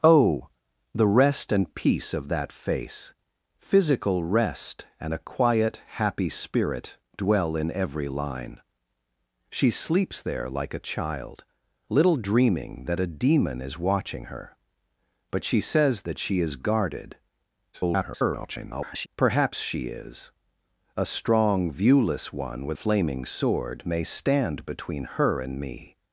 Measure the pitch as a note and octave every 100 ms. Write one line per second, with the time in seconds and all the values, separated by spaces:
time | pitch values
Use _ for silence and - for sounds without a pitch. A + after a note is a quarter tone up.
0 | E3 D#3+ G#2+ C#2+ - _ _ _ _ -
1 | G#2 A2 C#3 C#3 - G2 F#2+ - D3 E2+
2 | - E2 C#2+ D#2+ C#2 - - D2 A1 -
3 | - _ _ _ _ _ - G3 E3 B2+
4 | G2+ F#2 E2+ A2 G2+ - - - - _
5 | D#2 E2 - - A#2+ A#2 A2 - - -
6 | G#2+ - F2 - - A#2+ F2 B1+ - -
7 | _ - G2 G#2 E2 D#2+ D#2+ G2 F2+ D2
8 | C#2+ C#2 D2 B1+ A#1 A1+ _ _ _ _
9 | _ _ _ _ _ - C3 - - F3
10 | F#3+ - - C2+ B1 C2+ C#2+ - - -
11 | D#2 D2 A1+ - _ _ _ _ _ B2+
12 | F3 D3 G2 A2+ B2+ E2 A1 A1+ C2 F2
13 | F#2 D2+ B2+ D#3+ E2+ B1+ C2 D2+ F2+ G2
14 | - C2 A#1 A#1+ G1+ _ _ _ _ _
15 | _ _ _ F#2+ - A2+ - D#3 D3 A2
16 | - D2+ - F#2+ E2 C2+ F#2+ A2 F#2 A#1+
17 | A1 - _ _ _ _ _ - F2+ F#2+
18 | - - A2+ B1 G#1 A1 G#1+ B1+ C#2+ -
19 | - - B2 A#2+ C#3 - - D2+ B1 A1+
20 | A1 - - _ _ _ _ _ _ -
21 | F#2+ - - A2+ G#2+ F#2+ F2 C#2+ G#2+ C#3
22 | G2 C#2+ - D2 C2 A#1+ C#2+ D2+ G#2+ G#2+
23 | E2 C2 - - C3 E2+ A#1+ B1 E2+ E2+
24 | E2 - - C#3+ G#2 D2+ - - - D2
25 | C2 - C#3 D2 C2 C2+ C#2 A#1 - _
26 | _